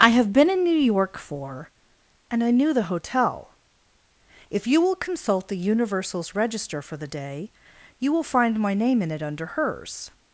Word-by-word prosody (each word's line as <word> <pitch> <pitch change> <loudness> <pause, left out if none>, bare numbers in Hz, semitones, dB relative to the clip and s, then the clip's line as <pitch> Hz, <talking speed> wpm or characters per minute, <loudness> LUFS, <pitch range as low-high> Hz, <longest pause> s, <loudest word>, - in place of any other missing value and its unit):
I 230 - +12
have 230 -3 +4
been 290 +7 +7
in 375 -1 +2
New 345 - +3
York 215 - +3
for, 140 -1 -11 0.6
and 235 0 +1
I 235 - +2
knew 270 +6 +4
the 230 - 0
hotel. 215 +8 -1 1.0
If 205 0 -3
you 295 +7 +5
will 370 +2 +3
consult 220 - -2
the 200 - -5
Universal's 190 -4 -2
register 215 -7 -3
for 155 +2 -12
the 150 - -9
day, 145 +6 -10 0.5
you 270 +3 0
will 325 +1 +1
find 240 -6 +2
my 205 -2 0
name 235 +2 +2
in 160 -3 -4
it 155 0 -6
under 150 +2 -6
hers. 310 - -5
215 Hz, 180 wpm, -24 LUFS, 170-255 Hz, 1.0 s, I